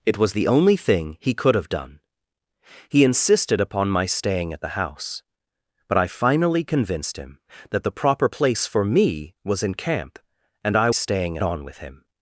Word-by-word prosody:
It -, -, +1 dB
was 110 Hz, -3 st, +2 dB
the 105 Hz, -, 0 dB
only 160 Hz, +12 st, +6 dB
thing 80 Hz, -, -1 dB
he 130 Hz, -, -1 dB
could -, -, +3 dB
have -, -, -2 dB
done. 70 Hz, +2 st, -7 dB, 0.9 s
He 145 Hz, 0 st, +6 dB
insisted 135 Hz, -, +4 dB
upon 100 Hz, 0 st, -1 dB
my 90 Hz, -1 st, +1 dB
staying 90 Hz, -3 st, -2 dB
at -, -, -13 dB
the -, -, -6 dB
house, -, -, -6 dB, 0.6 s
but 100 Hz, -, +1 dB
I 90 Hz, -1 st, +3 dB
finally 165 Hz, -, +1 dB
convinced 115 Hz, -, -3 dB
him 70 Hz, 0 st, -15 dB, 0.3 s
that -, -, -3 dB
the -, -, -2 dB
proper 140 Hz, -1 st, +1 dB
place 130 Hz, -7 st, 0 dB
for 100 Hz, -, -1 dB
me 80 Hz, -6 st, +1 dB
was 100 Hz, 0 st, -2 dB
in 95 Hz, -3 st, -1 dB
camp, -, -, -5 dB, 0.4 s
and 105 Hz, +1 st, 0 dB
I 115 Hz, +2 st, +4 dB
staying 90 Hz, -7 st, -1 dB
on 85 Hz, -6 st, -3 dB
with 70 Hz, -, -16 dB
him. 65 Hz, +1 st, -16 dB
100 Hz, 180 wpm, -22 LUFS, 85-130 Hz, 0.9 s, only